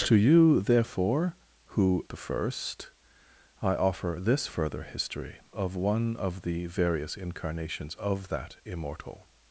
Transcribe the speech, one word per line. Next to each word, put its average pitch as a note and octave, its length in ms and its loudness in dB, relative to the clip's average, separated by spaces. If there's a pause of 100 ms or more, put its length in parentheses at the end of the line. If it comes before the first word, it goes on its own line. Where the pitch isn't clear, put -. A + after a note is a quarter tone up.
To A#2+ 100 6
you D3 440 8
therefore A#2+ 760 2 (300)
who F#2 400 2
the - 80 -10
first, - 760 -6 (720)
I F#2+ 140 2
offer F2 420 0
this A2+ 280 0
further D#2 360 -4
history - 580 -10 (120)
of F#2+ 240 -4
one A2+ 400 0
of F#2 240 -4
the F2 260 -4
various E2+ 500 0
incarnations E2 800 -8
of G2 320 -4
that D2 360 -6
Immortal. D#2+ 600 -10 (240)